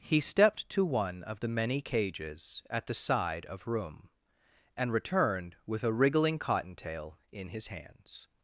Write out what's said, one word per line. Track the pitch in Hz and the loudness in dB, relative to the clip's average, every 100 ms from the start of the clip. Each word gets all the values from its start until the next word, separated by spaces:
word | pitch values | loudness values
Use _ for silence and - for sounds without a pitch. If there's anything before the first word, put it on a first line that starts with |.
He | - 156 | 2 2
stepped | - - 208 - - | 4 6 6 6 -4
to | - | 0
one | 185 123 95 90 | 2 2 0 -4
of | 104 110 | -10 -4
the | 117 | -2
many | 117 117 139 | 0 0 -2
cages | - 117 98 85 78 78 - - - | 0 0 0 -4 -10 -6 -6 -6 -4
at | 113 - | -6 -2
the | |
side | 113 - 123 87 82 - | 0 2 2 0 -4 -8
of | 95 - | -10 -4
room | 113 87 78 - _ _ _ _ _ _ - | -4 -4 -12 -20 _ _ _ _ _ _ -6
and | 127 | 0
returned | 113 - 185 131 92 87 - - | 0 0 2 2 0 -6 -14 -6
with | 110 | -2
a | 117 | 0
wriggling | 113 139 151 156 160 | 4 4 6 2 0
cottontail | - 101 90 90 82 80 78 78 _ | 0 0 0 -10 -8 -8 -8 -14 _
in | 101 92 | -12 -10
his | 107 - | -8 -8
hands. | 92 71 - - - - _ | -8 -14 -20 -16 -16 -16 _